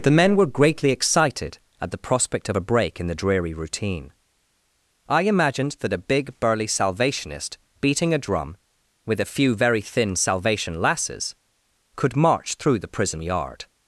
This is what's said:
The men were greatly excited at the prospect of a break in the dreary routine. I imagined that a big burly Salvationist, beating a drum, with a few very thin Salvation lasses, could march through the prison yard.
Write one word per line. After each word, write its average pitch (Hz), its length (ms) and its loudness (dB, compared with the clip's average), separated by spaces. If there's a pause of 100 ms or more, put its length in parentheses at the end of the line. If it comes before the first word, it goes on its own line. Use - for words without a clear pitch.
The 139 80 4
men 180 240 6
were 190 120 6
greatly 147 420 2
excited 131 680 0 (200)
at 90 120 -6
the 101 60 -8
prospect - 520 -2
of 98 80 0
a 95 60 2
break 104 400 0
in 87 60 -2
the 82 140 -4
dreary 92 320 0
routine. 80 600 -6 (960)
I 160 140 2
imagined 151 580 0
that 104 100 -2
a 92 140 -4
big 139 340 -2
burly 110 280 0
Salvationist, 95 920 -2 (240)
beating 151 320 2
a 156 40 2
drum, 87 380 -4 (500)
with 110 140 -2
a 101 140 -4
few 135 220 4
very 117 260 2
thin 101 340 -2
Salvation 95 680 -2
lasses, - 540 -4 (640)
could 131 180 0
march 151 400 2
through 131 240 0
the - 140 -10
prison 90 280 -2
yard. 82 440 -6 (220)